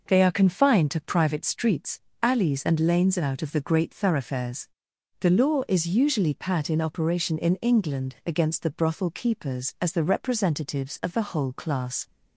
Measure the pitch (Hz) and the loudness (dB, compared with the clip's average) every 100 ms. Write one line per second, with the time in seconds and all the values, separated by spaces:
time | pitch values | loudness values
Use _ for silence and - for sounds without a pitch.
0 | - 185 185 - 190 - 277 220 151 160 | 2 4 4 4 2 4 4 4 2 -2
1 | - 170 156 151 - - 233 151 - - | -2 0 2 0 -6 -2 0 0 -4 -14
2 | _ _ 240 254 170 139 170 160 160 175 | _ _ 0 2 0 0 0 2 2 2
3 | 190 180 143 135 147 156 - 160 165 - | 2 0 -2 -4 -2 -4 0 0 0 -2
4 | 196 151 - 131 123 123 - _ _ _ | 0 0 -2 -4 -4 -8 -14 _ _ _
5 | _ _ 180 185 277 302 - 185 165 196 | _ _ 2 4 4 0 0 -2 0 0
6 | 285 226 165 147 - 175 147 156 160 - | 2 2 0 -2 -2 -2 0 -2 -2 -2
7 | 160 175 - 156 170 185 240 240 175 139 | -2 0 -2 -2 0 0 2 2 2 -4
8 | 131 - - 160 156 - 160 - 160 160 | -6 -6 -4 0 0 0 -6 -2 -2 0
9 | 180 - 240 220 139 127 131 - 175 - | -6 -2 -4 -4 -4 -6 -8 -4 -4 -2
10 | 156 202 - 233 185 151 147 139 139 - | 0 -2 -2 -2 0 -2 -4 -6 -6 -8
11 | 170 226 202 160 135 - 165 135 123 - | -6 -4 -4 -2 -4 -4 -4 -4 -4 -8
12 | - _ _ | -12 _ _